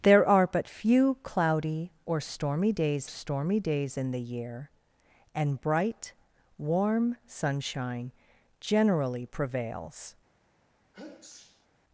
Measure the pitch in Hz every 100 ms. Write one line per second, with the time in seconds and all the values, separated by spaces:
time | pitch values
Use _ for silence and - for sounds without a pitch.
0 | 202 202 170 196 180 175 - - 214 254
1 | 269 262 - - 165 160 156 156 175 _
2 | - 160 - - 147 147 208 202 156 147
3 | - - - 139 156 214 180 143 139 -
4 | 131 127 120 120 120 120 147 _ _ _
5 | _ _ _ 170 147 135 151 156 214 -
6 | - _ _ _ _ - 147 170 202 226
7 | 240 240 _ - 147 139 - 139 127 120
8 | 123 _ _ _ _ _ - 208 214 170
9 | 131 123 123 - 139 127 113 98 82 -
10 | - - _ _ _ _ _ _ _ -
11 | 294 320 - - - _ _ _ _